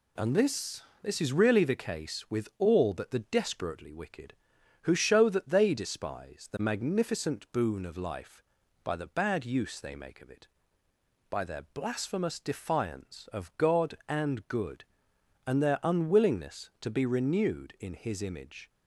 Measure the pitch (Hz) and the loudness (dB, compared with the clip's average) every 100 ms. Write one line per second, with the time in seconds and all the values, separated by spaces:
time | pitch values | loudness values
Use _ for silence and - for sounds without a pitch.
0 | _ - 110 156 277 - - - - _ | _ -4 2 4 2 0 -8 -12 -16 _
1 | 107 - 131 143 226 226 147 120 - 80 | -6 -2 0 4 6 6 4 0 -4 -8
2 | 78 - - 107 - _ 196 220 113 87 | -8 -12 -4 -4 -4 _ 4 6 4 0
3 | - 123 107 233 - - 85 78 73 78 | -4 -4 0 -2 -2 -6 -6 -6 -14 -12
4 | 78 - - - _ _ _ _ - 180 | -14 -14 -20 -20 _ _ _ _ 0 2
5 | - 214 226 185 - 190 214 131 90 - | 4 6 6 2 2 4 4 2 -4 -6
6 | 80 65 67 - - 104 107 107 127 202 | -8 -10 -16 -20 -10 -2 0 0 0 0
7 | 233 220 165 110 - 120 117 101 90 85 | 0 -2 -2 -4 -4 0 2 0 -6 -6
8 | 90 67 65 - _ _ _ _ - 85 | -6 -8 -12 -20 _ _ _ _ -4 -4
9 | 82 - 208 185 117 127 104 - 73 71 | -4 -2 0 -2 -2 -2 -2 -6 -12 -10
10 | 67 - 71 65 - _ _ _ _ _ | -14 -16 -20 -20 -20 _ _ _ _ _
11 | _ _ _ 101 90 76 76 - 214 247 | _ _ _ -4 -4 -8 -8 -6 -6 -6
12 | - 196 170 - - 135 - 156 92 67 | -6 -2 -4 -4 -6 -6 0 0 0 -8
13 | - - - 107 90 - 156 170 160 - | -16 -20 -10 -10 -10 0 4 4 0 -6
14 | - 151 147 123 - 123 90 67 - _ | -4 -2 0 -2 -2 -2 -2 -8 -20 _
15 | _ _ _ _ - 135 147 139 160 175 | _ _ _ _ -2 2 2 2 2 2
16 | 160 208 220 101 71 - - _ 127 117 | 6 6 6 0 -6 -14 -18 _ -4 0
17 | 131 127 131 185 208 76 67 - 95 90 | 2 2 2 2 2 -2 -10 -10 -10 -8
18 | 113 98 101 80 67 - - _ | -6 -4 -4 -6 -12 -16 -20 _